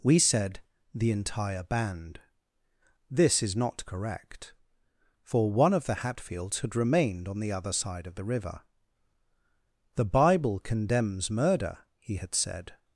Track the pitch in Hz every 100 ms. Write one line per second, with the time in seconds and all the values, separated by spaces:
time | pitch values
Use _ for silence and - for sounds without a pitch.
0 | 123 170 - 110 98 95 _ _ _ 117
1 | 113 104 101 - 101 95 90 117 110 87
2 | 82 85 _ _ _ _ _ _ _ _
3 | _ 135 170 - 110 98 120 - - 92
4 | 110 95 - - - _ _ _ _ _
5 | _ _ - 120 107 104 160 190 - 107
6 | 123 123 - 87 92 - 117 117 117 165
7 | 135 90 90 101 107 95 95 92 101 90
8 | 87 90 98 123 90 - _ _ _ _
9 | _ _ _ _ _ _ _ _ _ -
10 | 107 131 160 185 135 98 - 113 104 120
11 | 110 95 - 110 156 180 90 - _ _
12 | - 98 92 - 95 90 90 - _